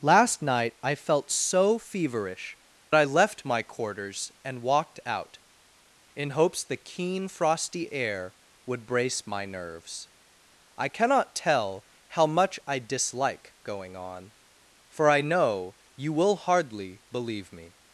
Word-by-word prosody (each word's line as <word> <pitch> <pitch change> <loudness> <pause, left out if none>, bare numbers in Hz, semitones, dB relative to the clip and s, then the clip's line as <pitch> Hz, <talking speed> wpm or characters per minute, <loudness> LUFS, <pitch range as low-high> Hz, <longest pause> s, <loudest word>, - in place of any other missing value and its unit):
Last 210 +10 +7
night 120 -5 0
I 135 +3 0
felt 140 0 0
so 195 +4 +4
feverish 125 - -5 0.4
I 155 -1 +9
left 185 +10 +3
my 120 -2 +1
quarters 105 -4 -7
and 130 -2 -8
walked 145 +5 +1
out, - - -5 0.8
in 145 0 -4
hopes 160 +5 +2
the 135 - -5
keen 185 +9 -6
frosty 165 -1 -1
air 100 -9 -3 0.3
would 125 -3 -6
brace 125 +1 0
my 100 -1 -5
nerves 85 -3 -11 0.7
I - - -1
cannot 235 +1 +2
tell 100 - 0 0.2
how 160 -1 +4
much 180 +5 +2
I 140 -1 -1
dislike 130 +2 -2
going 95 -2 -10
on, 90 +2 -13 0.6
for 150 -1 +4
I 145 -1 +7
know 145 - +1 0.2
you 150 +4 -5
will 185 +6 +4
hardly 110 - -1
believe 115 -7 -6
me. 85 0 -20
135 Hz, 135 wpm, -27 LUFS, 100-165 Hz, 0.8 s, I